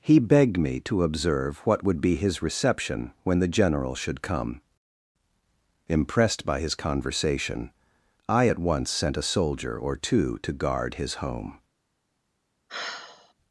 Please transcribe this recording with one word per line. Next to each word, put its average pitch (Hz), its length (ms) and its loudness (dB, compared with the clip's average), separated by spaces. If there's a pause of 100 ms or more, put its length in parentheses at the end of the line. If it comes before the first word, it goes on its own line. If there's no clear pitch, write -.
He 151 140 8
begged 127 400 6
me 67 240 0
to 95 220 0
observe 76 560 0
what 107 240 0
would 90 180 2
be 90 140 4
his 92 260 -2
reception 78 720 -2 (100)
when 90 160 2
the 90 80 4
General 78 460 2
should 65 300 -6
come. 60 380 -4 (1300)
Impressed 82 560 2
by 69 160 -2
his 76 140 -4
conversation, 67 960 -4 (580)
I 120 200 2
at 101 140 2
once 80 320 0
sent - 260 -2
a 76 60 -4
soldier 65 540 -2
or 69 200 -4
two 69 460 0
to 78 100 -4
guard 65 420 -4
his - 200 -6
home. 58 440 -8 (1900)